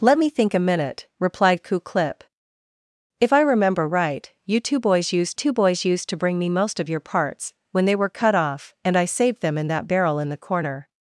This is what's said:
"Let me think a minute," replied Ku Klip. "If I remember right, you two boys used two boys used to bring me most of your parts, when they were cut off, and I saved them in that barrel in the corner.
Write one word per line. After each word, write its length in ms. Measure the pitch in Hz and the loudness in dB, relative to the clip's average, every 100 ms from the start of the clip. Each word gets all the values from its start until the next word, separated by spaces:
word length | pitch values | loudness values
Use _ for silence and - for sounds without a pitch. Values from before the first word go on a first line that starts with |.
"Let 140 | 220 294 | 4 4
me 140 | 311 | 2
think 240 | - 214 | 0 0
a 40 | 185 | 2
minute," 480 | 180 170 139 - - _ | 0 0 -2 -8 -20 _
replied 420 | 180 - 190 180 | -4 2 2 2
Ku 180 | - 185 | -2 -6
Klip. 440 | - 196 151 - - _ _ _ _ _ _ _ _ _ | -2 -2 -2 -6 -18 _ _ _ _ _ _ _ _ _
"If 120 | 233 | 2
I 100 | 277 | 4
remember 460 | 294 233 190 180 156 | 4 4 2 2 0
right, 440 | 180 165 139 - _ | 0 -2 -4 -12 _
you 140 | - 226 | -2 -2
two 200 | - 277 | 0 0
boys 340 | 220 180 175 | 2 2 2
used 240 | 175 175 | -2 -2
two 200 | - 294 | -2 -2
boys 340 | 240 190 180 185 | 2 2 2 -2
used 240 | 180 - | -2 -4
to 80 | 170 | -4
bring 220 | 180 175 | -2 -2
me 100 | 175 | -2
most 320 | 175 214 - | -2 -2 -4
of 80 | 156 | -6
your 100 | 156 | -6
parts, 540 | - 185 147 - - _ _ | -4 -4 -4 -6 -16 _ _
when 120 | 185 | -2
they 100 | 190 | 0
were 140 | 202 196 | 0 -2
cut 260 | - 226 | 0 0
off, 400 | 196 156 139 - _ | 2 -2 -6 -14 _
and 140 | 185 180 | -2 0
I 80 | |
saved 380 | 175 - 247 240 | -2 0 -2 0
them 160 | 160 151 | -4 -4
in 100 | 156 | -4
that 180 | 160 - | -4 -2
barrel 320 | 185 175 147 | 0 0 -2
in 120 | 147 | -4
the 80 | 147 | -8
corner. 500 | - 180 151 139 143 _ | -6 -4 -4 -8 -14 _